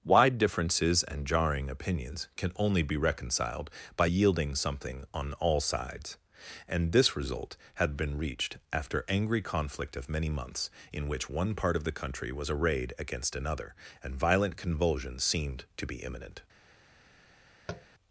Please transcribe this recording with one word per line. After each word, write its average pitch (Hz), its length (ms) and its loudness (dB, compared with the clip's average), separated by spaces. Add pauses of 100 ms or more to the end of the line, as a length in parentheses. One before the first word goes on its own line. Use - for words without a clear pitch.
Wide 127 360 8
differences 85 640 4
and 71 240 -4
jarring 73 420 2
opinions 71 680 -4
can 90 200 -4
only 104 260 2
be 76 160 0
reconciled 71 720 -2 (260)
by 85 120 4
yielding 85 500 4
something 65 480 -4 (100)
on 71 220 -4
all 80 240 2
sides, - 600 -4 (500)
and 85 240 0
this 127 240 6
result 64 400 -4 (180)
had 73 220 0
been 73 200 -2
reached 73 420 -4 (140)
after 73 360 -2
angry 104 340 2
conflict 73 540 -4
of 67 120 -6
many 78 200 0
months, 62 420 -4 (220)
in 73 160 -4
which 67 240 -4
one 90 240 0
part 87 220 2
of 76 60 0
the 80 140 -4
country 62 340 -6
was 71 200 -4
arrayed 73 480 0
against 71 360 -6
another, 67 400 -6 (280)
and 65 120 -6
violent 87 400 4
convulsion 76 640 0
seemed 71 480 -2 (120)
to - 100 -6
be 62 160 -8
imminent. 58 400 -10 (1700)